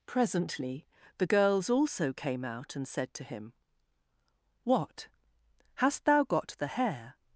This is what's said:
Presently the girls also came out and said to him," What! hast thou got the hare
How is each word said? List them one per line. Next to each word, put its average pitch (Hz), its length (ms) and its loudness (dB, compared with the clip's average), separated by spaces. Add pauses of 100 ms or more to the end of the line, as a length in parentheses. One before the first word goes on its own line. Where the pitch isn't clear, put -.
Presently 175 800 -2 (300)
the 180 100 0
girls 202 440 4
also 240 440 2
came 127 320 -4
out 123 320 -8
and 135 120 -6
said 131 260 -4
to 143 100 -10
him," 110 300 -10 (1080)
What! 226 440 -2 (680)
hast - 280 0
thou 294 200 6
got - 340 -2
the 143 80 -4
hare 139 520 -4 (200)